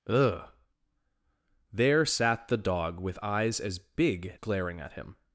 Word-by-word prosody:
Ugh! - - +2 1.2
there 145 +7 +5
sat 115 -5 +2
the 120 - +2
dog 90 -4 -2
with 95 0 -6
eyes 110 +2 0
as 95 -3 -5
big 95 - -2
glaring 95 -6 -3
at - - -13
him. - - -14
105 Hz, 135 wpm, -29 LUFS, 90-115 Hz, 1.2 s, there